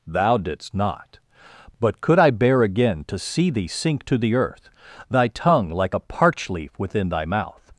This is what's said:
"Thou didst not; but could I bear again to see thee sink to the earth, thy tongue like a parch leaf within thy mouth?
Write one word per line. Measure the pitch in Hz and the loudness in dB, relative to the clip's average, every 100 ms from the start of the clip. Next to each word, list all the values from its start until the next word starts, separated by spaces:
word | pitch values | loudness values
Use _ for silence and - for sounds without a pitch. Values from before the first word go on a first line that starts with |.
| - | -4
"Thou | 87 101 120 | 0 2 0
didst | 87 73 - | -2 -10 -8
not; | 95 98 71 - - _ _ - - - _ | -4 -4 -4 -16 -20 _ _ -20 -20 -20 _
but | 117 - | -2 0
could | - 175 | 2 6
I | 160 | 4
bear | 110 123 131 | 4 2 4
again | 110 95 120 80 73 | 2 2 0 0 -8
to | 98 | -10
see | - - 180 | -4 -2 0
thee | 113 85 | 0 -6
sink | - 160 147 | -4 -2 -4
to | - 127 | -2 0
the | 113 | 2
earth, | 123 110 - _ _ - - - | 0 -2 -6 _ _ -20 -20 -2
thy | 131 120 | 0 0
tongue | - 170 160 85 | 0 2 2 2
like | 85 95 | -2 -2
a | 95 | -2
parch | _ - 170 - - | _ 0 2 2 -8
leaf | 90 73 - | -6 -8 -8
within | 98 107 92 | -4 -2 -2
thy | 85 | -2
mouth? | 78 104 92 - _ | -2 -4 -4 -12 _